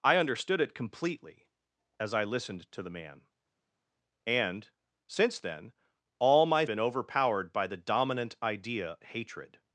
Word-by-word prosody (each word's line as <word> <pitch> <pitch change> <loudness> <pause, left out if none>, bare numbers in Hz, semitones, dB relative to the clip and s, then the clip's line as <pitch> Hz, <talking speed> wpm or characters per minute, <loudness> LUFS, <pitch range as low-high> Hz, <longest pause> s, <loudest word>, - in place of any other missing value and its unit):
I - - +8
understood 185 +2 +1
it - - +1
completely 165 +7 -7 0.5
as 110 0 -4
I 110 -1 +3
listened 105 -5 -6
to - - -10
the 90 - -10
man; 80 -6 -13 1.0
and, 110 -4 +1 0.4
since - - +2
then, - - -9 0.4
all 140 +5 +8
my 160 -1 +4
been 110 - -3
overpowered 120 -5 +1
by 95 - 0
the 95 -1 -9
dominant 125 +5 0
idea 110 +1 -4
hatred. 110 +1 -10
115 Hz, 135 wpm, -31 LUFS, 100-130 Hz, 1.0 s, I